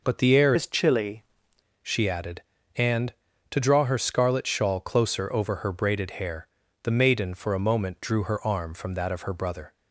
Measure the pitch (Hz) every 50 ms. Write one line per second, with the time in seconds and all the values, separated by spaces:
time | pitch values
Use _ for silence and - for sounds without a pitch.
0 | _ 123 117 - 127 127 131 139 143 143 127 117 - - - - - 160 135 113
1 | 107 101 107 110 _ _ _ _ _ _ _ _ _ _ _ _ _ - - -
2 | 107 98 90 87 87 90 87 - _ _ _ _ _ _ _ - 120 120 120 117
3 | 123 117 - _ _ _ _ _ _ _ - 147 120 135 143 147 143 123 135 123
4 | - - - - 127 127 127 131 - - - - 110 98 95 95 - - - 120
5 | 117 - - - 98 95 - 113 104 - 101 - - 101 90 - 107 101 104 98
6 | 95 90 - - 95 87 82 82 - _ _ _ _ _ _ _ - 117 117 120
7 | 131 131 127 110 101 90 90 - - 107 98 95 98 107 113 113 101 92 90 _
8 | - - 110 110 95 90 107 104 - 110 101 90 85 82 82 - - 95 92 90
9 | 87 92 92 87 - 101 92 85 95 90 85 80 76 - _ _ _ _